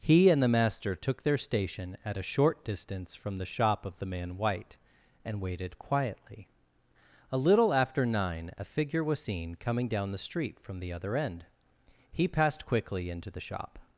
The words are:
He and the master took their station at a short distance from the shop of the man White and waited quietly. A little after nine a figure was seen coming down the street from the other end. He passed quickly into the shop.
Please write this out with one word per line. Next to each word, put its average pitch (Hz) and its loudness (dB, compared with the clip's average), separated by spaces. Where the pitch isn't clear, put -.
He 175 8
and 151 6
the 127 6
master 113 2
took - -4
their 147 2
station 95 -4
at 101 -4
a 95 -4
short - 2
distance 95 -6
from 98 -6
the 92 -4
shop 107 0
of 95 -10
the 95 -6
man 90 -6
White 98 -2
and 104 -6
waited 90 -6
quietly. - -4
A 131 0
little 196 6
after 131 2
nine 92 0
a 98 -6
figure 156 -2
was 151 -2
seen 85 -4
coming 120 -2
down 98 -2
the 98 -4
street - -6
from 95 -10
the 90 -6
other 95 -4
end. 98 -4
He 175 0
passed - 0
quickly 95 -2
into 87 -8
the 92 -10
shop. - -10